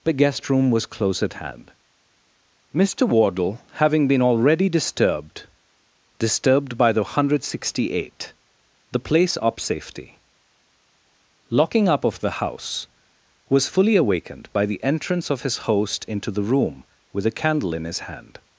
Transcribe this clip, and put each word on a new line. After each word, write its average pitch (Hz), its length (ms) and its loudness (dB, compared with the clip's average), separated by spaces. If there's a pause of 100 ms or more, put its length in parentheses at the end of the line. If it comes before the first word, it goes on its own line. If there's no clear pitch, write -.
The 160 100 0
guest 139 360 0
room 131 220 4
was 113 160 0
close 98 340 -2
at 101 120 -2
hand. 60 380 -14 (1000)
Mister 196 320 2
Wardle, 104 560 2 (140)
having 151 340 2
been 131 140 4
already 135 480 4
disturbed 90 760 -2 (760)
disturbed 131 600 0
by 117 160 4
the 107 80 2
one - 100 -6
hundred 143 320 0
sixty - 440 -4
eight - 440 -6 (600)
THE 120 80 -2
PLACE 170 420 0
OP 113 180 0
SAFETY. - 600 -8 (1300)
locking 170 400 2
up 139 160 0
of 110 140 -2
the - 220 -4
house, - 460 -8 (640)
was 135 180 2
fully 208 280 2
awakened 95 580 0
by 104 100 2
the 104 180 -4
entrance 160 480 -2
of 139 120 -2
his - 260 -4
host 104 380 0
into 104 260 -6
the 101 120 -2
room 101 420 -2 (260)
with 98 140 -4
a 110 120 0
candle 143 360 -2
in 80 100 -4
his 82 160 -6
hand. - 400 -14 (180)